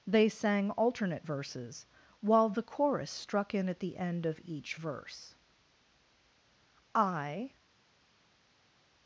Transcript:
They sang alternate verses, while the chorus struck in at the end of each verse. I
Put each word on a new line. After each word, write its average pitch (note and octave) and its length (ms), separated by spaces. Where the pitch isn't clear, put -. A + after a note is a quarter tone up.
They G#3+ 240
sang G3+ 420
alternate G#3+ 560
verses, C3+ 600
while A3 260
the G#3 140
chorus A#3 480
struck - 440
in F#3+ 140
at F3+ 120
the F#3 180
end F3 280
of D#3 180
each D3+ 320
verse. D#3 600
I F#3 580